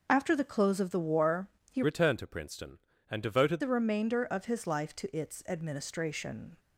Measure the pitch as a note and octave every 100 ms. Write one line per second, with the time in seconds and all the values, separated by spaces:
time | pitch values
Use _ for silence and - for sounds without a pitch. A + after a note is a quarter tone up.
0 | - C4+ - D4+ C4+ - G3 F#3+ F#3 F#3+
1 | D#3+ D#3 D#3 F3 F#3+ _ _ C4 D3+ -
2 | D#3+ A2+ - F2 D2 - C#2+ C2 _ _
3 | _ A2 A2 B2+ D3 E3+ C4+ A#3+ A3+ G#3
4 | A3 A#3+ B3 F#3+ G#3 A#3 - D3 D#3 -
5 | - D#3 D3 - - F3 D#3+ C#3 - -
6 | E3 D3 C3+ A2 - E3 _